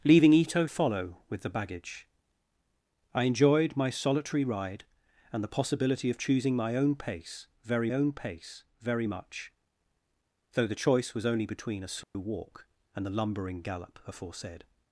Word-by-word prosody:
Leaving 155 0 +10
Ito 165 +1 +5
follow 90 - -1
with 105 -3 -7
the - - -4
baggage, 100 -6 -8 1.1
I 125 - +2
enjoyed 145 +5 +5
my 135 -1 +2
solitary 145 +3 0
ride 100 -6 -4 0.5
and 115 - -3
the 105 - -4
possibility 135 -1 0
of - - -4
choosing 135 -2 +2
my 115 0 -1
own 140 +2 +3
pace 85 -9 -9 0.2
very 115 0 0
own 145 +2 +1
pace 85 -9 -11 0.2
very 115 0 -1
much, 105 -9 -7 1.0
though 125 -2 +2
the 105 - -5
choice 125 -4 +2
was 115 0 -3
only 115 -2 +1
between 105 -1 -7
a 95 - -11
slow 100 - -8
walk 105 +3 -9 0.3
and 100 - -5
the 100 - -5
lumbering 100 -4 -4
gallop 90 -2 -9
aforesaid. - - -12
120 Hz, 155 wpm, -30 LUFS, 100-140 Hz, 1.1 s, Leaving